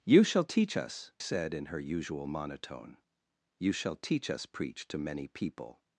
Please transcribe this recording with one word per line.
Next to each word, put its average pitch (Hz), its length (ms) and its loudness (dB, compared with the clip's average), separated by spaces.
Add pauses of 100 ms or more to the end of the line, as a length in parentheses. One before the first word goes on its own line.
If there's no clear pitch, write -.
"You 165 200 10
shall 196 200 4
teach - 320 2
us," - 420 -6
said 80 360 -2
in 73 120 -6
her 80 160 -6
usual 73 460 -4
monotone. 69 680 -8 (640)
"You 92 140 2
shall 80 240 -4
teach - 320 -2
us - 160 -4
preach - 420 -8
to - 100 -6
many 73 300 -4
people. - 540 -8 (180)